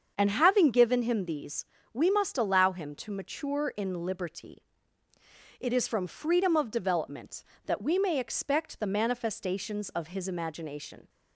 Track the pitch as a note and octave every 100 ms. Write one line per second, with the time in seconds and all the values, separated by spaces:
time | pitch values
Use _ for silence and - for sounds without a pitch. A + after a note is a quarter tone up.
0 | _ - G3+ G#3 E4+ G4+ D#4 A#3+ A#3 B3
1 | A#3 A3+ F3 D3+ C#3+ - - _ _ A#3
2 | F4 G4 D4+ - G#3 F#3+ F#3+ F3+ D3 D3
3 | - G3 F#3 - C#4 C#4+ D4 - F#3+ F3+
4 | F3 F3+ E3+ - F2+ - _ _ _ _
5 | _ _ _ - - - C4 B3 - G#3+
6 | F#3 - D4+ F4 F#4 D#4+ A#3+ A3 F3+ F3
7 | - C#3+ G#2+ - - - - E3+ A3 F#4
8 | G4 D4 B3 - - C#4+ - - G3 G3+
9 | A3+ A#3+ A3+ - F#3+ F#3 - G#3 G3+ F3
10 | D#3+ F#3+ F3+ F3 E3 D#3 D#3+ D3 - -
11 | - _ _